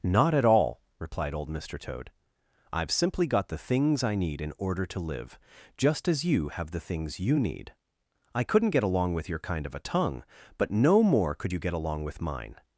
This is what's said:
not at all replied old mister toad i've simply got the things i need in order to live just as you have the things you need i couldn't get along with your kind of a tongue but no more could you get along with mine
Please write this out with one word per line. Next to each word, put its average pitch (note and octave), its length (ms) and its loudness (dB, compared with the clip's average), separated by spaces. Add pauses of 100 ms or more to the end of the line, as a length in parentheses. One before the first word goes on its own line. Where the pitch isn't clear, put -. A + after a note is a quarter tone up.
not A2 300 4
at C#3 120 2
all G#2 360 4 (160)
replied D2+ 380 -4
old D2+ 120 -4
mister D#2 300 -8
toad B1 320 -10 (640)
i've E3 160 -2
simply F3+ 380 -2
got A2+ 220 0
the D#2 80 -6
things C#3 460 0
i G#2+ 120 0
need D#2+ 260 -2
in D2+ 160 -4
order F#2 300 -2
to - 120 -6
live C#2 380 -6 (400)
just D3 300 0
as D3+ 180 -2
you G2 240 2
have D#2+ 220 -8
the E2+ 80 -4
things D#2+ 400 -6
you B2 200 2
need D2+ 340 -4 (600)
i B2 100 -2
couldn't G#3+ 320 2
get B2 80 4
along F2+ 300 2
with E2 160 -4
your D#2+ 100 -4
kind D#2+ 260 -4
of C2 100 -8
a C#2+ 40 -8
tongue F2+ 440 -2 (340)
but - 140 -2
no D#3 320 6
more G#2 320 4
could - 180 -4
you F2 80 -2
get E2+ 140 -2
along D#2 320 -4
with D2 160 -8
mine C2 400 -8 (160)